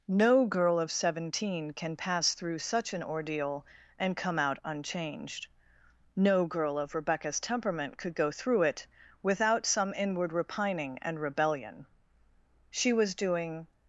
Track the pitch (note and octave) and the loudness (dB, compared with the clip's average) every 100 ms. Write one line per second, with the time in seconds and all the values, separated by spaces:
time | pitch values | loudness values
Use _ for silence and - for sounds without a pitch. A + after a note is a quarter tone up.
0 | - F#3+ A3+ C4 A#3+ F#3 F3 E3+ D#3+ - | 2 6 8 8 6 4 4 4 0 0
1 | F3 D#3+ E3 - G#3 F3 D3+ D3 E3 D#3 | 0 0 -4 -2 -2 -2 -4 -6 -6 -4
2 | F#3 F3 D3+ - E3+ D#3+ - A#3 A3+ F3+ | -2 0 0 0 -6 -4 -2 -2 -2 -6
3 | C#3+ D#3 D#3+ D3+ C#3+ C#3+ - - - _ | -4 -4 -4 -2 -2 -4 -10 -20 -20 _
4 | F#3+ F3+ F#3 E3 C#3+ C3+ D#3+ D3 D3 F3+ | -2 0 -2 2 0 0 -6 -6 -6 -6
5 | D#3+ C#3+ C#3+ - - _ _ - - _ | -6 -8 -10 -12 -14 _ _ -20 -20 _
6 | _ - G3 F#3+ E3+ E3+ D3+ C#3+ C#3+ D#3+ | _ 2 4 6 2 0 0 0 -2 -4
7 | D#3 D#3 D3+ D3 - A#3+ A3 E3 C#3+ - | -2 -2 -2 -4 -4 -2 -2 -2 -6 -6
8 | F3+ E3 D3+ - - A#3 D#3 - - - | -6 0 -2 0 0 4 2 0 -14 -20
9 | - - F#3+ F#3+ A3 A#3 - G#3+ G3 F#3 | -20 -4 -2 2 4 2 2 0 0 0
10 | G3 F3+ F3 E3 E3 - G3+ F3+ C#3 C3 | -2 0 0 -2 -2 -2 -2 -2 -4 -6
11 | - D#3+ D3+ - D#3 D3 G#2+ - - _ | -6 -4 -4 2 2 2 -6 -14 -20 _
12 | _ _ _ _ _ _ _ - B3+ A3+ | _ _ _ _ _ _ _ -2 2 2
13 | G#3 F3+ F#3+ F3 E3 D#3+ E3 _ | 2 0 0 0 -2 -8 -12 _